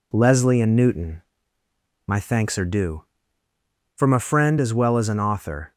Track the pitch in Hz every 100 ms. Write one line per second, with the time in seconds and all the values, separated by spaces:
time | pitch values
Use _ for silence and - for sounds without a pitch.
0 | _ 107 120 131 127 123 110 113 123 80
1 | 82 80 _ _ _ _ _ _ _ _
2 | - 101 - 117 104 - 87 101 90 78
3 | _ _ _ _ _ _ _ _ _ -
4 | 139 127 - 151 147 151 123 113 120 120
5 | 110 104 104 104 - 73 73